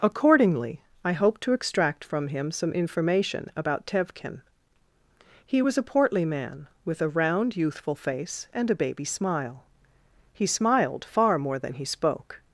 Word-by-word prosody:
Accordingly, 210 Hz, -, +5 dB, 0.2 s
I 180 Hz, -, +2 dB
hoped 205 Hz, +4 st, +2 dB
to 250 Hz, -, +1 dB
extract 175 Hz, -11 st, 0 dB
from 145 Hz, -2 st, -4 dB
him 145 Hz, +1 st, -4 dB
some 165 Hz, -1 st, -2 dB
information 175 Hz, +2 st, 0 dB
about 150 Hz, -2 st, -3 dB
Tevkin. 190 Hz, -3 st, -4 dB, 1.0 s
He 265 Hz, -1 st, +2 dB
was 270 Hz, 0 st, +2 dB
a -, -, +4 dB
portly 260 Hz, -12 st, +2 dB
man, 140 Hz, -2 st, -5 dB, 0.2 s
with 165 Hz, -1 st, -4 dB
a 160 Hz, -, +2 dB
round, 170 Hz, +9 st, +1 dB
youthful 155 Hz, -2 st, -2 dB
face 140 Hz, +3 st, -6 dB
and 240 Hz, -1 st, -1 dB
a 220 Hz, -, +3 dB
baby 140 Hz, +2 st, -3 dB
smile. 145 Hz, -, -3 dB, 0.7 s
He 205 Hz, -, -2 dB
smiled 225 Hz, +7 st, +2 dB
far 220 Hz, -5 st, +3 dB
more 135 Hz, -1 st, -3 dB
than 145 Hz, -, -7 dB
he 140 Hz, -, -9 dB
spoke. -, -, -3 dB
170 Hz, 155 wpm, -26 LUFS, 145-215 Hz, 1.0 s, Accordingly